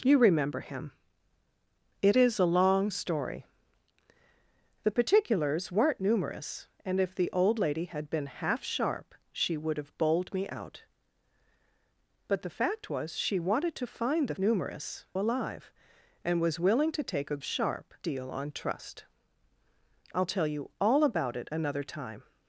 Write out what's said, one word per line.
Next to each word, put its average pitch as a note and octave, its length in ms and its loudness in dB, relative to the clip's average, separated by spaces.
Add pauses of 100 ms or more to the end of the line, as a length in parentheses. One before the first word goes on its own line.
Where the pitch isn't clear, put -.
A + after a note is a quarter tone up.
You C#4 140 6
remember D3+ 440 4
him. C#3 320 -8 (1080)
It G3+ 140 4
is B3 240 6
a F#3 60 6
long F#3+ 440 4
story. C3+ 560 -4 (1400)
The G#3+ 60 2
particulars G3 840 2
weren't A#3+ 300 2
numerous, F#3+ 680 -2 (160)
and F#3 160 0
if F#3 140 0
the F3+ 180 0
old G3 280 2
lady D#3+ 260 0
had D3+ 240 -6
been D3+ 180 -2
half E3+ 360 -4
sharp - 500 -4 (200)
she - 220 -2
would D3+ 220 -2
have D3 200 -10
bowled E3 360 2
me F#3+ 160 -2
out. G#2+ 320 -10 (1500)
But G3 140 0
the F3+ 80 -6
fact D#4+ 400 -4
was D3+ 260 -4
she - 240 -2
wanted A#3+ 360 0
to B3 120 -6
find C#4 400 -2
the G3 120 -4
numerous - 680 -2 (120)
alive, G#3 540 -4 (540)
and F3 160 2
was E3 180 0
willing B3 320 2
to D4 120 -6
take D3 260 -4
a D3 120 -2
sharp - 580 -4
deal C3 280 -4
on C#3+ 220 -6
trust. - 520 -8 (1120)
I'll F3+ 120 0
tell E3+ 220 0
you D3 320 -6
all C4 240 4
about D3 320 0
it B2 160 -6
another D3 320 -2
time. A2+ 400 -10 (240)